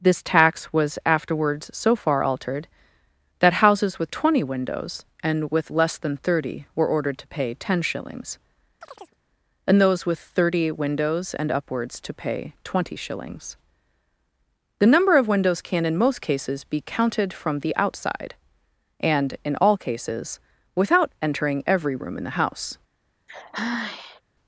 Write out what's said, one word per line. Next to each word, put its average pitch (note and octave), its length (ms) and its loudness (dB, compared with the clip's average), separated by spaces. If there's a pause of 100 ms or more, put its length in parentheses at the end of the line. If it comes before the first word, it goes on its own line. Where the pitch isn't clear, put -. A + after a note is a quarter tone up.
This F3+ 220 4
tax - 500 4
was D3+ 320 0
afterwards D3+ 680 0
so A#3 220 2
far D3 280 0
altered, C3+ 440 -4 (720)
that F3 240 4
houses G#3 380 4
with E3 100 -2
twenty D4+ 340 2
windows, C3 640 -6 (160)
and D#3 300 -2
with D#3+ 200 -2
less D#3+ 280 0
than D3 180 -4
thirty, D3 580 -2
were E3 140 2
ordered C#3+ 300 -2
to - 100 -20
pay B2+ 260 -4
ten F3 280 -2
shillings, - 580 -8 (1300)
and G3+ 120 6
those F#3+ 260 4
with E3+ 120 0
thirty E3+ 540 0
windows D3+ 640 -2
and D#3 160 -2
upwards B2+ 480 -4
to - 140 -10
pay - 400 -6 (100)
twenty - 320 -2
shillings. - 600 -12 (1200)
The G#3 80 6
number F4 280 6
of B3 120 6
windows F#3 340 2
can, E3+ 240 -2
in D#3+ 100 0
most B3 260 0
cases, C#3 420 -4
be D3 180 -6
counted A3+ 520 -2
from D3 260 -4
the D#3+ 160 -4
outside, - 580 -4 (680)
and, C#3+ 440 0
in D3 140 -4
all G3+ 200 4
cases, - 640 -8 (340)
without D#4 380 2 (100)
entering D3 460 -2
every D#3 280 0
room F2 220 -6
in E2+ 60 -6
the - 160 -6
house. - 380 -4 (1700)